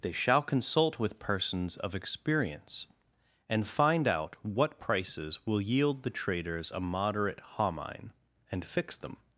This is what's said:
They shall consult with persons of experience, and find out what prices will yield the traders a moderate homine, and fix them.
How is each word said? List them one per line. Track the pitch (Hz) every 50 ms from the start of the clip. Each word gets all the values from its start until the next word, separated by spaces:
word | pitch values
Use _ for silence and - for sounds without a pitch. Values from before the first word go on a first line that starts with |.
They | - 95
shall | 82 - - - 123 147
consult | 147 - 147 127 117 - - 160 160 160 - -
with | 113 104 - -
persons | - - 101 92 - - - 90 90 87 -
of | - - 95 92
experience, | 95 - - - - _ 151 156 156 123 82 73 90 - - - - - _ _ _ _ _ _ _ _ _ _ _ _
and | - 113 110 104
find | - - - 147 151 165 165 147
out | 123 90 80 78 80 - -
what | - 110 98 110 147 156 - -
prices | - - 110 95 92 - - 87 78 78 78 - _
will | 113 107 104
yield | 98 104 123 135 143 147 139 135 123
the | 127 -
traders | - - - 92 87 82 87 82 82 78 -
a | - 92
moderate | 90 90 90 95 98 107 104 104 104 98 - - - - -
homine, | - 107 95 82 76 71 - - - - 110 - _ _ _ _ _ _ _
and | - 95 -
fix | - - 175 175 - -
them. | - - - - - _ _ _